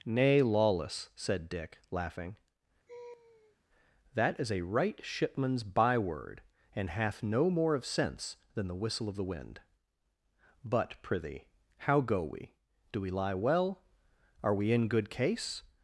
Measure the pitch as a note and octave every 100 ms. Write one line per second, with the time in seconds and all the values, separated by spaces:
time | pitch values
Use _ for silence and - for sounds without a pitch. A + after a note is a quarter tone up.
0 | A#2+ A#2 C3+ C#3+ B2+ G#2+ G#2+ F2+ D2 -
1 | - - - F#2 E2 F2 D#2+ - _ F2+
2 | E2+ - F2 G#2+ _ _ _ _ _ A#4+
3 | A#4+ A#4+ A#4 A4+ G#4+ _ _ _ _ _
4 | _ - B2 F3+ A#2+ G2 F2 A2+ G3 -
5 | - - D#3 - C3 B2+ G#2 A2 A#2 B2
6 | F#2+ D2 A1 G1+ - _ _ - F#2+ G2+
7 | A2 - G#2+ A2+ F3 E3+ D#3+ C#3 - -
8 | A#2 - - - _ - F#2 F2+ A2+ -
9 | G#2+ G2 F#2 E2 A1+ A1 _ _ _ _
10 | _ _ _ _ _ _ A2 A#2 - -
11 | - F#2+ D#2+ C2 _ _ _ _ - C#3+
12 | A#2 G2 D#2+ - - _ _ _ _ A2
13 | F#2+ F#2+ F#2+ F#2+ A#2 E3+ F#3 G3 _ _
14 | _ _ _ _ G#2+ G2+ G#2 A#2+ A2+ A2+
15 | G#2 - C3+ A#3 - - - _